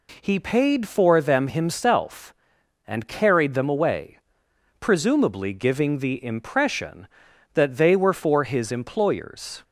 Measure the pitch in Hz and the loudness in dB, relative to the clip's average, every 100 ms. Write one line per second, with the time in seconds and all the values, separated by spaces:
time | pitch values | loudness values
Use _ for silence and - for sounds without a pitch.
0 | _ - - 196 - 226 285 285 208 - | _ -10 -4 -4 0 0 2 0 -2 2
1 | 175 165 147 131 135 156 165 - 247 180 | 4 4 4 0 0 -2 -4 -2 0 0
2 | 78 - - _ _ _ _ _ - 110 | -2 -14 -20 _ _ _ _ _ -8 -8
3 | - - 214 180 143 131 139 143 156 87 | -8 0 2 4 2 -2 -2 0 0 -2
4 | - _ _ _ _ _ _ _ - 180 | -8 _ _ _ _ _ _ _ 0 2
5 | 185 294 170 98 98 98 127 131 147 143 | 2 2 0 -2 -8 -2 -2 0 -2 -2
6 | 131 131 120 113 - 262 285 - 78 - | -4 -6 -6 -8 -4 -2 0 -2 -10 -14
7 | 95 _ _ _ _ - 143 123 160 190 | -20 _ _ _ _ 0 0 4 4 4
8 | 190 175 160 147 131 131 110 120 120 - | 2 0 0 0 0 -4 -4 -6 -6 -2
9 | 202 107 - - - - _ | -2 -2 -8 -16 -16 -16 _